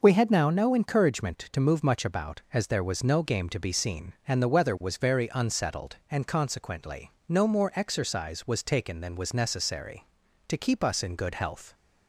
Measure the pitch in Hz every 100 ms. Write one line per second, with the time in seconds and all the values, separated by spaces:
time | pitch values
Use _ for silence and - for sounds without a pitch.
0 | 202 185 233 196 151 175 233 254 202 226
1 | 170 113 95 82 - - 135 160 143 123
2 | 104 90 76 - _ 120 - 104 90 90
3 | 123 156 160 107 87 98 92 - - 82
4 | 90 - - 127 123 160 139 95 92 -
5 | 127 131 117 131 117 - 82 - - -
6 | _ 143 127 165 143 - - 85 78 71
7 | - _ - 175 214 208 196 - 208 -
8 | - - 80 82 - 117 - 139 - 82
9 | 87 87 90 120 117 92 - 73 85 -
10 | _ _ _ _ - 160 - 254 135 -
11 | 95 87 90 - 82 - - _ _ _